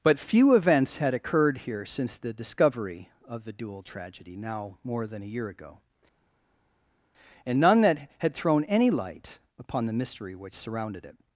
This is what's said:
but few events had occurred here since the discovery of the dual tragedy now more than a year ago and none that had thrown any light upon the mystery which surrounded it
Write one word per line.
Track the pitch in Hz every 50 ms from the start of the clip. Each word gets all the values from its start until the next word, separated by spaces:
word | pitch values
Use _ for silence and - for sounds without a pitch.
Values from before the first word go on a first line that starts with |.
| _
but | 156 151
few | 143 - - - 226 262 277 254
events | 220 160 180 160 139 131 - -
had | - 156 135 127
occurred | 120 - - - 160 151 147 135 120
here | - 127 113 104 101
since | - - - 131 120 -
the | - - 120 113
discovery | 110 113 - - - 165 147 123 120 107 95 87 87 92 _ _ _ _
of | - 117 117 110
the | 113 101
dual | 104 117 107 101 98 95
tragedy | - - 101 87 92 98 - 80 87 90
now | 98 107 113 110 107 104 101 98 _ _
more | 127 117 117 113
than | 104 110 104
a | 101
year | 104 107 120 117
ago | 104 90 - 78 73 76 _ _ _ _ _ _ _ _ _ _ _ _ _ _ _ _ _ _ _ _ _ _ _ _ _ _ _ _ _ _ - - _ _
and | 127 123 135
none | 156 175 214 226
that | 220 190 156 135 143 - _ _
had | - 160 143
thrown | - - 175 156 151 151
any | - 202 220 247 247
light | 190 123 95 90 78 76 - - - _ _ _ _
upon | - 127 - - 127 113
the | 113 110
mystery | 117 127 - - - 104 92 95
which | 92 98 95 -
surrounded | - - 113 110 113 110 110 98 87 76
it | 69 - _ _ _ _